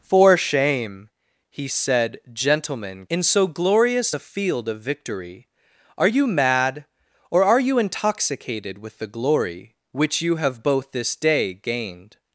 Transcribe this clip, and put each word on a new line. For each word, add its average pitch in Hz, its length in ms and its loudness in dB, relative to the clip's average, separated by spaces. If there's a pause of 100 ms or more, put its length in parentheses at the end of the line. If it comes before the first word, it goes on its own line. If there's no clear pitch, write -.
"For 190 320 8
shame," 123 720 -2 (400)
he 143 180 -10
said, 120 520 -2 (140)
"gentlemen 113 760 -4
in 175 140 -2
so 196 240 2
glorious 220 680 0
a 143 60 -4
field 147 500 -4
of 107 120 -6
victory! 107 680 -8 (500)
Are 180 100 2
you 269 180 2
mad? 131 580 0 (460)
Or 180 120 2
are 226 180 4
you 254 180 0
intoxicated 120 1000 -4
with 110 200 -14
the 110 80 -6
glory 113 680 -2 (160)
which 151 300 0
you 165 160 0
have 131 260 -2
both 135 300 0
this 120 240 -4
day 135 360 2
gained?" 101 640 -8 (180)